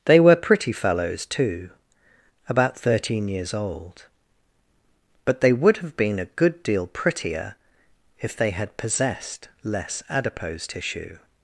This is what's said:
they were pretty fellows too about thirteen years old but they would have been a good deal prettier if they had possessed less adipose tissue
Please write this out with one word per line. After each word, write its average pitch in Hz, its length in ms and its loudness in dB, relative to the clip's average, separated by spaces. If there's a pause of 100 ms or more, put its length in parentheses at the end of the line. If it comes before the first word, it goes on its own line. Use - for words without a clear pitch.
they 160 140 8
were 170 160 10
pretty 120 360 0
fellows 87 540 -2
too 90 440 -4 (800)
about 127 280 2
thirteen 110 500 -2
years 92 260 -6
old 92 520 -10 (1200)
but 131 160 0
they 127 120 6
would 170 240 4
have 170 180 -12
been 104 240 0
a 90 60 -4
good 170 380 0
deal 95 240 0
prettier 85 680 -4 (640)
if - 160 -6
they 110 160 0
had 98 260 -6
possessed - 720 -6 (140)
less 104 460 -6
adipose 95 580 -6
tissue 85 520 -10 (260)